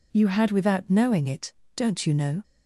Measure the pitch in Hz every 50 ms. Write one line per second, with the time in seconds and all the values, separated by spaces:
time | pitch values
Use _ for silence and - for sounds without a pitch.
0 | _ _ - 214 214 202 185 208 220 214 208 196 180 208 196 185 - - 185 208
1 | 240 254 226 165 139 135 135 - - - _ _ - - _ - 247 226 180 -
2 | - 156 147 147 143 143 147 190 - _ _ _ _